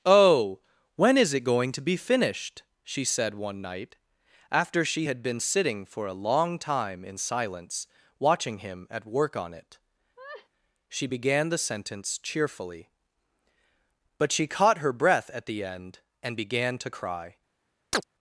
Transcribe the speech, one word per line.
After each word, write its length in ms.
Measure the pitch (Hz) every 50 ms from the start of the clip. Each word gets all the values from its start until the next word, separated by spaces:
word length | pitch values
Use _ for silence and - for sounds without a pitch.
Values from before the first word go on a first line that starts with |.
| _
"Oh, 560 | 185 196 208 202 185 160 127 107 98 95 _ _ _ _ _ _ _ _
when 220 | - 180 240 269
is 160 | 277 233 156 139
it 100 | 135 120
going 280 | 127 120 123 123 131 127
to 80 | -
be 140 | 135 160 185
finished!" 680 | 180 - - 247 262 208 117 98 - - - _ - _ _ _ _ _
she 200 | - - 143 131
said 320 | - - - 117 107 104
one 260 | 104 101 101 98 98
night, 360 | 95 90 92 92 123 _ - _ _ _ _ _ _ _ _ _ _ _
after 320 | - 156 170 - - 170 160
she 240 | - - 160 160
had 200 | 147 127 123 117
been 160 | 127 120 117
sitting 440 | - - - 196 190 143 110 101 95
for 220 | - - 113 104
a 80 | 95 95
long 440 | 95 101 107 127 151 165 175 175 165
time 460 | - 151 143 131 110 98 95 90 92
in 140 | 98 98 95
silence, 720 | - - 120 123 117 101 90 87 87 - - - - _ _ _ _ _ _ _
watching 380 | 127 147 170 175 - 131 110 95
him 280 | 107 98 92 90 90 _
at 160 | - 113 107
work 300 | 107 110 139 151 147 -
on 160 | 113 87 85
it. 260 | 85 78 _ _ - _ _ _ _ _ _ _ _ - 523 571 605 - _ _ _ _ _ _ _ _ _ _
She 180 | - - 139
began 440 | 127 131 127 120 135 139 143 156 165
the 80 | 170 160
sentence 600 | - - 113 104 98 - 110 101 98 - - -
cheerfully, 720 | - - - 156 151 139 - - 98 87 87 82 - _ _ _ _ _ _ _ _ _ _ _ _ _ _ _ _ _ _ _ _ _ _ _ _ _ _ _
but 140 | 151 147
she 140 | - - 160
caught 320 | 139 - - 196 220 214 170
her 140 | 147 143
breath 380 | 127 113 147 180 180 120 - -
at 140 | 131 120 -
the 180 | - 110 104 98
end 360 | 92 92 92 92 92 90 - _ _ _ _
and 140 | - 123 117
began 420 | 107 110 98 123 120 123 123 127 123
to 100 | - 127
cry. 480 | - - - 92 90 87 85 87 - _ _ _ _ _ _ _ _ _ _ _ - 262 - _ _ _